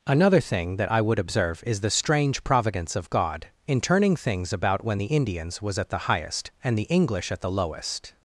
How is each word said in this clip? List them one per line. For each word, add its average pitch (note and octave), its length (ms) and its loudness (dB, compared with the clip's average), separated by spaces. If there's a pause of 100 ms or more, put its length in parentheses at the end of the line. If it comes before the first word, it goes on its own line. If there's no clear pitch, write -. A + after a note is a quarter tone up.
Another F3 320 6
thing F#2 380 -2
that G#2 140 0
I A2+ 80 4
would A2 200 2
observe F2+ 460 -2
is G#2+ 160 -2
the G#2+ 100 0
strange D3 520 0
providence G#2 520 0
of F2+ 160 -6
God, E2 360 -2 (200)
in C3 140 0
turning G3 340 4
things F#2 360 -4
about G2 320 0
when G#2+ 160 -2
the G2 100 -2
Indians G2+ 540 -2
was G2+ 160 -4
at G2 120 -4
the - 200 -4
highest, - 420 -4 (120)
and A#2 160 0
the G#2+ 40 -2
English C3+ 500 0
at - 80 -6
the F#2 100 -2
lowest. F2 640 -4 (200)